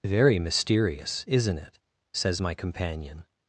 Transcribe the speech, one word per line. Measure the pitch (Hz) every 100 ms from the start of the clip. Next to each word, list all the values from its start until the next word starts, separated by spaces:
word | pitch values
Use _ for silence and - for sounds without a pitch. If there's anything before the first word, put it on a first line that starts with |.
Very | 101 104 139 98
mysterious, | 82 - - 110 104 71 - - -
isn't | 127 110 80
it?" | - _ _ _ _
says | - 98 87
my | 90
companion. | 80 92 - 90 80 73 78 - _